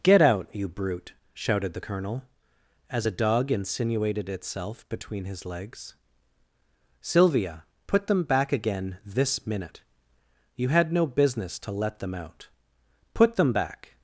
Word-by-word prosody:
"Get 195 +2 +10
out, 120 - +6
you 100 -2 -4
brute!" 90 0 -6 0.2
shouted 100 -4 -1
the - - -7
colonel, 100 +6 -5 0.7
as 115 -2 0
a 110 -5 -1
dog 115 +6 +2
insinuated 105 -2 -1
itself 95 +3 -7
between 105 -3 -6
his 95 -1 -9
legs. 90 +4 -10 1.1
"Sylvia, 110 - +3 0.2
put 200 0 +2
them 200 -4 +3
back 135 -2 +2
again 100 -7 -2
this 135 +6 0
minute! 95 -6 -6 0.7
You 125 0 -1
had 165 +2 +5
no 170 -1 +3
business 125 - +1
to 105 - -8
let 105 +1 -3
them 95 -1 -5
out. 85 -3 -11 0.6
Put 230 0 +5
them 130 - +5
back!" 105 - -4
110 Hz, 140 wpm, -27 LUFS, 95-135 Hz, 1.1 s, Get